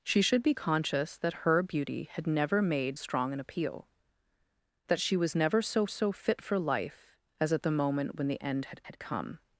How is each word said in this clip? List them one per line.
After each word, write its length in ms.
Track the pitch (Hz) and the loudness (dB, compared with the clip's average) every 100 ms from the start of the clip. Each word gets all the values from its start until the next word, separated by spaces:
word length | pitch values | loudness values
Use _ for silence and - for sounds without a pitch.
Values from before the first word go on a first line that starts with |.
She 180 | - 202 | 2 2
should 220 | 196 247 | 4 4
be 120 | 302 | 2
conscious 640 | 277 - 156 156 139 151 - | 0 2 0 2 -2 -2 -2
that 260 | 170 - | -4 0
her 180 | 165 160 | 4 4
beauty 420 | 185 151 139 127 | 4 -2 -2 -6
had 220 | 156 - 160 | -6 -4 0
never 360 | 151 147 202 | 0 2 2
made 380 | 190 143 131 | 2 0 -2
strong 380 | 143 - 135 127 | -6 -4 -2 -2
an 80 | 139 | -4
appeal; 480 | 135 - 156 65 - _ _ _ _ _ _ _ _ _ - | -6 -4 -4 -6 -16 _ _ _ _ _ _ _ _ _ -2
that 120 | 180 | 0
she 160 | - 185 | 2 2
was 180 | 165 | 2
never 260 | 165 156 220 | 2 2 2
so 260 | 220 226 | 0 -2
so 260 | 202 - 208 | -2 -2 -2
fit 300 | 190 - - | 0 -2 -2
for 160 | - 196 | -2 -2
life 600 | 151 123 87 - - _ _ _ | 2 0 -2 -10 -20 _ _ _
as 120 | 156 | 0
at 120 | 160 | 2
the 80 | 160 | 0
moment 440 | 151 143 143 139 | 0 0 0 -4
when 120 | - 139 | -2 -4
the 140 | 139 | -2
end 240 | 139 135 | -4 -4
had 200 | 135 - | -6 -12
had 180 | - - | -18 -18
come. 400 | - 107 71 - _ | -8 -6 -6 -12 _